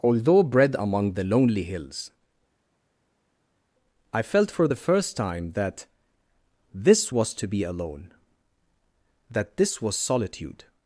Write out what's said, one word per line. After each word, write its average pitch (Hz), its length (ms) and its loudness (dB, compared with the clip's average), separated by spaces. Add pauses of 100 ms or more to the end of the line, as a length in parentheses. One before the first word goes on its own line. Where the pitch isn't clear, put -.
Although 120 400 4
bred 135 360 4
among 101 340 0
the 95 100 -4
lonely 110 400 2
hills, 82 480 -10 (2000)
I 113 100 -2
felt 208 300 0
for 165 160 2
the 143 100 0
first 185 400 0
time 87 360 -4
that 95 340 -4 (880)
this 127 400 4
was 117 240 0
to - 120 -6
be 101 160 -2
alone; 87 500 -8 (1160)
that 107 280 -4
this - 240 0
was 107 160 -4
solitude. - 680 -4 (200)